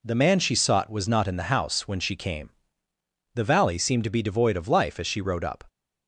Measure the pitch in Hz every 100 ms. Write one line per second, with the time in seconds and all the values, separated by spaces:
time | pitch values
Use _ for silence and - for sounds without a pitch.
0 | 110 113 151 190 - 127 - 101 - 107
1 | 95 113 98 90 85 127 78 - - 95
2 | - 98 - 78 - _ _ _ _ _
3 | _ _ _ 117 107 170 139 87 - 123
4 | 110 117 104 101 117 90 85 175 92 -
5 | 85 - 95 87 87 - - _ _ _